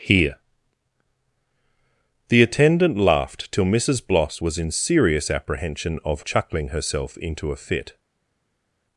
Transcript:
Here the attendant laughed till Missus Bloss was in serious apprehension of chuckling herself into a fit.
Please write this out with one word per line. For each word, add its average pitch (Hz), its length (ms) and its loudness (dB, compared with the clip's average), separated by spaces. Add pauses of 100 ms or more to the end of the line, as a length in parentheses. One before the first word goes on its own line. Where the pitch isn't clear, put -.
Here 85 360 2 (1900)
the 120 120 6
attendant 156 560 4
laughed 80 540 0
till 98 140 0
Missus 117 360 0
Bloss 80 400 0
was 82 180 -4
in 82 140 -4
serious 90 580 0
apprehension 76 760 -6
of 76 160 -4
chuckling 80 480 -4
herself 71 480 -6
into 80 340 -8
a 69 60 -6
fit. - 380 -8 (1040)